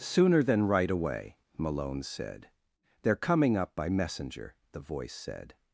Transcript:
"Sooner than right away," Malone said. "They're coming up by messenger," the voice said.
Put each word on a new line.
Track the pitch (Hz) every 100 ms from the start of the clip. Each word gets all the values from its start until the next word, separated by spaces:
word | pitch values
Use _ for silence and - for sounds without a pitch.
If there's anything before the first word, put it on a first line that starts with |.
"Sooner | - - 185 170
than | 131 107
right | 104 98 92
away," | 92 80 57 50 - _ -
Malone | 80 73 69 69
said. | 67 - 53 50 - _ _ _ _ _
"They're | 113
coming | 104 - 170 139
up | 107 90
by | - 80
messenger," | 95 87 - 67 60 53 _ _
the | -
voice | 69 73 60
said. | - - 50 - - _